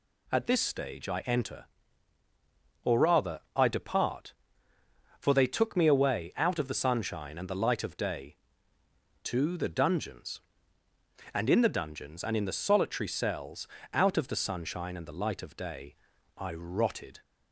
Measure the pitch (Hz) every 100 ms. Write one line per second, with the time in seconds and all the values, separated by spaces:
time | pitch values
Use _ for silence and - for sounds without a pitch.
0 | _ _ _ 131 - 247 - - 69 69
1 | - 92 - 123 - - - _ _ _
2 | _ _ _ _ _ _ _ _ 127 117
3 | 160 170 92 78 _ - 127 - - 190
4 | 131 65 - _ _ _ _ _ _ _
5 | _ _ - 135 131 - - 180 160 139
6 | 139 104 82 - 160 175 160 135 131 120
7 | - 82 73 78 90 92 113 120 95 -
8 | 101 78 69 _ _ _ _ _ _ _
9 | _ _ - 120 156 175 104 80 147 180
10 | - 62 - - _ _ _ _ _ _
11 | _ - - - 110 196 233 123 78 78
12 | 73 85 113 110 98 - - 208 151 -
13 | 101 - 113 82 71 80 - - - 131
14 | 190 170 131 - - 90 82 90 90 90
15 | 80 80 107 101 82 - 90 71 69 _
16 | _ _ _ - 95 85 85 92 113 -
17 | 67 - _ _ _